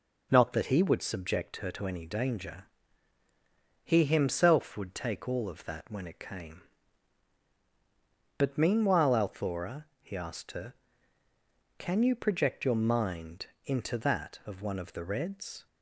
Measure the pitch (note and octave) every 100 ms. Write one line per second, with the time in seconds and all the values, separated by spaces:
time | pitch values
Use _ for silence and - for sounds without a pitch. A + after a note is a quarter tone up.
0 | _ _ _ C3 A#2+ A2 - C3+ F#3+ A2
1 | - G2 F2+ F#2 - - F#2 - G2 F2+
2 | E2 G#2+ C3 A2 F#2 F2+ - _ _ _
3 | _ _ _ _ _ _ _ _ - E3
4 | C#3+ D#3 C#3 - F3 D#3 - - F#2 -
5 | B2 G2+ - B2+ G#2 D#2+ - D#2+ - G#2
6 | F2 - - F#2+ D#2+ E2 - _ _ _
7 | _ _ _ _ _ _ _ _ _ _
8 | _ _ _ _ C#3 - D#3+ A3 G#3 F3+
9 | C#3+ A#2+ G2+ - F#2+ E2+ F2+ C#3 - _
10 | - F#2 E2+ - - F2+ G#2+ - _ _
11 | _ _ _ _ _ _ _ _ - G3
12 | B3 B3 - F3+ C#3 - C3+ A2+ A2+ A#2
13 | G2+ E2+ E2 E2+ - _ - C3 - A#2
14 | C#3 G2+ D2+ - - F#2 G#2 F#2+ F2 -
15 | E2+ G#2+ F3+ G3 - - _ _